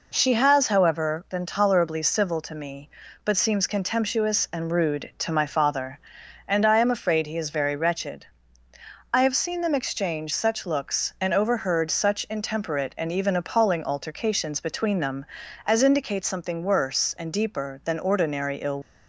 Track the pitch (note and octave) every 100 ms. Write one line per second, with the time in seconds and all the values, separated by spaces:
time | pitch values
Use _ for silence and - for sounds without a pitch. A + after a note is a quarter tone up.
0 | _ - C4 A3+ C4+ C#4+ C4+ G3+ F3 D#3+
1 | D#3 D#3+ - F3+ F3+ - G#3 F#3 E3 D#3+
2 | D#3 - F#3+ E3 - D#3 C#3+ C#3 C#3+ -
3 | - - - G3 - G#3 - G3+ F#3 A3+
4 | G#3+ A3+ G#3+ G#3+ - E3 E3 F3 D#3+ D3
5 | - _ - D#3+ D3 D#3+ D3 C#3+ C3 C#3+
6 | - - - - - G3+ G#3+ A3 A#3+ A#3+
7 | - D#3+ D3+ E3 D#3 D#3 C#3+ C#3+ E3 E3
8 | D3+ - - _ _ _ _ - - -
9 | _ B3+ C4 C4 - F4 E4+ C#4 - -
10 | F#3+ D#3 D#3 - A3 A3 F3 D3+ C#3 -
11 | - - F#3+ F#3 G#3+ A#3 G3 E3 D#3+ -
12 | G3+ G#3 - A3 - G#3+ G3+ C#3+ C3+ -
13 | E3 F3+ G3 F3+ - A3+ A3 E3 - C#3+
14 | - - A3 G#3 D#3 D3 D#3+ - G#3+ G3
15 | C#3 C3+ C#3 - - - - A3+ C4+ C#4
16 | - G3 - F#3 F3+ E3 F3+ F#3+ C3+ -
17 | - - E3 F3+ A3 D#3 C3+ C3+ - D#3+
18 | F#3+ G3 D#3+ C#3+ C#3+ C#3+ C#3+ C#3 - _